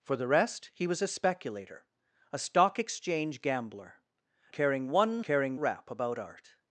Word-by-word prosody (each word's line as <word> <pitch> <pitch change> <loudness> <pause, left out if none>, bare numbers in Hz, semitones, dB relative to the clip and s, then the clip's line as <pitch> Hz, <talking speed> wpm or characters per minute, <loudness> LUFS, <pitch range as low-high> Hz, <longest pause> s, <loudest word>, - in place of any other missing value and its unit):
For 135 - -2
the 125 -1 -4
rest, 210 - +2
he 180 - -2
was 175 0 -1
a 200 - +2
speculator, 185 - -3 0.5
a - - -4
Stock 195 +3 +4
Exchange 155 - -3
gambler, 110 -9 -5 0.5
caring 135 -3 0
one 220 +8 +3
caring 140 - 0
rap - - -2
about 120 -1 -4
art. - - -14
145 Hz, 150 wpm, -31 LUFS, 130-185 Hz, 0.5 s, Stock